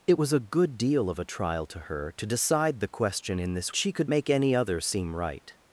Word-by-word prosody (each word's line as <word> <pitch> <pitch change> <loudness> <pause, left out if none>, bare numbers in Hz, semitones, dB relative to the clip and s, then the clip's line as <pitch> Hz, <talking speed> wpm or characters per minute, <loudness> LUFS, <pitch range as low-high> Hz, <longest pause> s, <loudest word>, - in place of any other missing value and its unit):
It 175 -2 +6
was 150 -1 +1
a 150 - +5
good 140 - +1
deal 120 -5 +2
of 90 - -7
a 90 - -4
trial 80 -2 -4
to - - -13
her 75 +1 -7
to 105 - -6
decide 150 +3 +2
the - - -2
question 100 -3 -2
in 90 0 -3
this 90 +1 -3
she 200 - +2
could 165 -3 -2
make 150 -1 +1
any 135 -2 +4
other 95 -9 +1
seem 85 -1 -2
right. 85 -1 -7
115 Hz, 240 wpm, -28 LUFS, 90-150 Hz, -, It